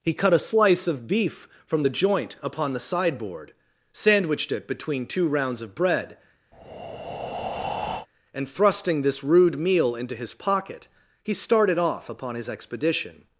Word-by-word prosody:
He 165 - 0
cut 195 +2 +2
a 170 - +6
slice 195 -4 +5
of 135 -9 -4
beef 205 -4 -2 0.2
from 155 -2 -1
the 135 - +2
joint 195 +9 0
upon 140 0 -4
the 125 - -4
sideboard, 130 - -2 0.4
sandwiched 200 -8 +4
it - - -5
between 135 -5 -5
two 180 +6 0
rounds 135 -5 -2
of 110 -4 -12
bread, 180 +1 -1 2.2
and 135 -1 -6
thrusting 185 -1 +2
this 140 0 -1
rude 170 +2 +5
meal 165 -8 +1
into 125 +1 -7
his 120 -1 -7
pocket 195 -1 -3 0.4
he 215 - -3
started 200 -2 +3
off 170 -1 -2
upon 125 -2 -9
his 120 -1 -5
expedition. 155 +7 -3
160 Hz, 150 wpm, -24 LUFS, 135-185 Hz, 2.2 s, a